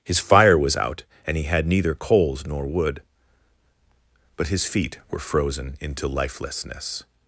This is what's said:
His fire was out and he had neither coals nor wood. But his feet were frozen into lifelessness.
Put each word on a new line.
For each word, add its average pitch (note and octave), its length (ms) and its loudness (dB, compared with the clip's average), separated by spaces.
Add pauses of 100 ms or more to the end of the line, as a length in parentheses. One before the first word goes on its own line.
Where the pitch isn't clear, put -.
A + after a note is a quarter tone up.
His - 160 -2
fire G2 380 8
was C#2 180 0
out A1+ 280 -6 (220)
and D#2+ 120 -2
he D#2+ 60 -2
had D#2 240 0
neither E2+ 280 2
coals C#2+ 500 2
nor C#2+ 200 -6
wood. D2+ 360 -2 (1300)
But D#2+ 120 -2
his F2 180 -2
feet - 340 -4 (120)
were - 80 -6
frozen C#2 600 -2
into D2 280 -6
lifelessness. - 960 -8 (240)